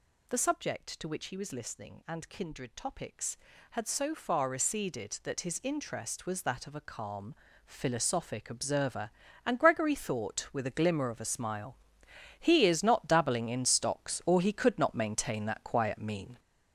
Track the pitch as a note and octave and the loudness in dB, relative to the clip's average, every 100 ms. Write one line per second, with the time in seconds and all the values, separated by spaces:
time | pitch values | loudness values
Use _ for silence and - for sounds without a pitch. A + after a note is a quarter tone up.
0 | _ _ _ B3 - E4 D#3+ A#2 - - | _ _ _ 0 2 0 -2 -4 -8 -10
1 | D#3+ D3+ - F#3+ G3+ B2 A2 - G2+ G2+ | -6 -6 -6 -8 -6 -8 -8 -12 -14 -16
2 | - E3 - - E3 D3 B2+ - C4+ - | -10 -10 -10 -8 -8 -8 -12 -8 -10 -8
3 | - _ - - - - - - A3 - | -12 _ -8 -8 -18 -20 -8 -8 -4 -2
4 | C#4+ D#4+ - E3 C3 C3+ - G#3+ G3 B2 | -2 -4 -2 0 0 0 0 0 -4 -4
5 | G2+ - - - F3+ - C4 D4 - A2+ | -10 -8 -6 -4 -4 -4 -4 -4 -6 -8
6 | A2 - - F#3 C#3+ B2 - D3 - - | -6 -8 -6 -2 -2 -4 -8 -12 -12 -8
7 | G#2+ G2+ G2+ - - - _ - C#3 A#2+ | -6 -6 -8 -14 -20 -20 _ -4 -2 0
8 | - F3 - A2+ - B2 C3+ C#3+ C3+ G#2+ | 2 0 -2 -8 -8 -8 0 2 2 -2
9 | G#2 _ - - - B3 D#4+ E4 D#4 C#4 | -8 _ -20 -4 -2 6 6 6 0 0
10 | - B2+ G2+ - - C#3+ B2+ C3+ E3+ D#3+ | -2 -2 -2 -4 -6 -4 -4 2 4 4
11 | B2+ A2 A2 - A2+ G#2+ G#2 - _ _ | 0 -2 -6 -4 -4 -4 -8 -14 _ _
12 | - - - - - E4+ G3 E3 G#3 A#3 | -20 -20 -20 -2 4 8 8 6 4 4
13 | - E3 C#3+ A#2+ A#2 B2 B2+ - A2+ - | 6 4 6 0 0 0 2 2 2 -2
14 | - - - F3+ F#3+ - B3+ - C3 - | -6 -4 4 4 4 2 0 4 0 2
15 | A2 A2 - G#2+ G#2+ G#2+ - A#2+ A2 - | -2 -2 -2 -4 -4 -6 0 0 0 -2
16 | G#2+ G2+ F#2+ B2+ _ _ _ | -6 -6 -10 -18 _ _ _